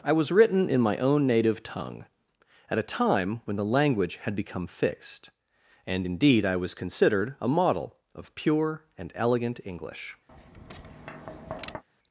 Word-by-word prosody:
I 145 - +2
was 160 0 +1
written 190 -2 +5
in 125 - +2
my 105 -3 +1
own 140 +2 +2
native 115 -3 +2
tongue, - - -11 0.7
at - - 0
a - - -4
time 105 +6 0
when 105 - -5
the 105 0 -3
language 120 - +1
had 110 - -5
become 95 -3 -6
fixed; - - -6 0.6
and 95 0 -3
indeed 105 +5 +4
I 95 -1 +1
was 90 -1 -3
considered 100 +6 0
a 110 - -2
model 170 +3 0 0.2
of - - -18
pure 155 0 -1
and - - -12
elegant 120 +1 -1
English." 90 -5 -12
115 Hz, 145 wpm, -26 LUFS, 95-145 Hz, 0.7 s, written